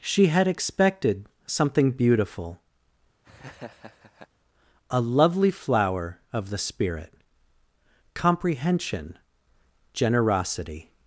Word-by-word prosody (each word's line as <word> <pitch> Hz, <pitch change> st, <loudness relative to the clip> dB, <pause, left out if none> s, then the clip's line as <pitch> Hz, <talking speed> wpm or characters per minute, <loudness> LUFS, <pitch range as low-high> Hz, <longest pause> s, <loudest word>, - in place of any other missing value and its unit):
She 200 Hz, -1 st, +4 dB
had 185 Hz, +3 st, +3 dB
expected 185 Hz, -, 0 dB, 0.2 s
something 145 Hz, -2 st, +2 dB
beautiful, 105 Hz, -9 st, 0 dB, 2.3 s
a 125 Hz, 0 st, +1 dB
lovely 160 Hz, +11 st, +4 dB
flower 95 Hz, -, -1 dB
of 105 Hz, -4 st, -6 dB
the 100 Hz, -, -6 dB
spirit 85 Hz, -4 st, -5 dB, 1.0 s
comprehension, 170 Hz, -, -1 dB, 0.8 s
generosity. 95 Hz, -8 st, -1 dB
120 Hz, 70 wpm, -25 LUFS, -, 2.3 s, She